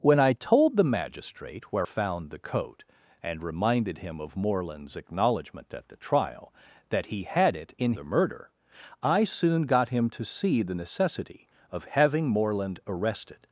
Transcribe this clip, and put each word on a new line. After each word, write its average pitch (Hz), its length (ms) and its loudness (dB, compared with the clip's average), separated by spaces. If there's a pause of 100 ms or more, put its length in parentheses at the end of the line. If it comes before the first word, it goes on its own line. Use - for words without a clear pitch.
"When 147 180 6
I 135 140 6
told 277 440 4
the 165 160 4
magistrate 71 760 -8
where 95 160 0
found 87 480 -4
the 78 80 -12
coat, - 460 -6 (360)
and 82 220 -6
reminded 95 560 -2
him 82 220 -10
of 78 160 -10
Moreland's 87 600 -4
acknowledgment 95 760 -2
at - 140 -12
the - 80 -20
trial, - 580 -2 (360)
that 98 180 -2
he 101 160 -6
had 170 320 2
it 78 240 -12
in 120 140 2
the 85 120 -4
murder, 123 460 -2 (520)
I 175 220 2
soon 165 400 0
got 123 260 2
him 120 200 2
to - 140 -8
see 135 380 0
the 92 120 -2
necessity - 760 -4 (200)
of - 220 -8
having 151 360 2
Moreland 104 600 0
arrested." 104 640 -6